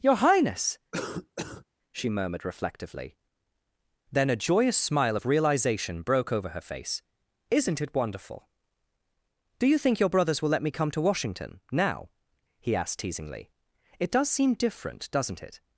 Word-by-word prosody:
"Your 270 Hz, 0 st, +6 dB
highness!" 360 Hz, +9 st, +4 dB, 1.1 s
she 125 Hz, -, -3 dB
murmured 95 Hz, -4 st, -4 dB
reflectively. -, -, -8 dB, 1.0 s
Then 135 Hz, -1 st, +3 dB
a 125 Hz, -, +3 dB
joyous 210 Hz, -, +3 dB
smile 135 Hz, -7 st, +3 dB
of 105 Hz, -, -4 dB
realization 135 Hz, -, +2 dB
broke 130 Hz, +4 st, +1 dB
over 100 Hz, -5 st, -2 dB
her 85 Hz, 0 st, -9 dB
face. -, -, -6 dB, 0.5 s
"Isn't 185 Hz, -, +2 dB
it 150 Hz, 0 st, -5 dB
wonderful?" 110 Hz, -8 st, -4 dB, 1.1 s
"Do 245 Hz, -, +2 dB
you 295 Hz, +3 st, +7 dB
think 265 Hz, -7 st, +2 dB
your 200 Hz, -, +5 dB
brothers 180 Hz, -5 st, +2 dB
will 155 Hz, -, 0 dB
let 155 Hz, -, +2 dB
me 155 Hz, -, 0 dB
come 155 Hz, +1 st, -1 dB
to 155 Hz, -, -2 dB
Washington, 155 Hz, -, -2 dB
now?" -, -, 0 dB, 0.5 s
he -, -, -1 dB
asked -, -, -2 dB
teasingly. 75 Hz, -1 st, -8 dB, 0.5 s
"It 175 Hz, -, -2 dB
does 275 Hz, +3 st, +3 dB
seem 270 Hz, -3 st, +3 dB
different, 235 Hz, -2 st, -4 dB
doesn't -, -, -2 dB
it?" -, -, -15 dB
150 Hz, 150 wpm, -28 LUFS, -, 1.1 s, you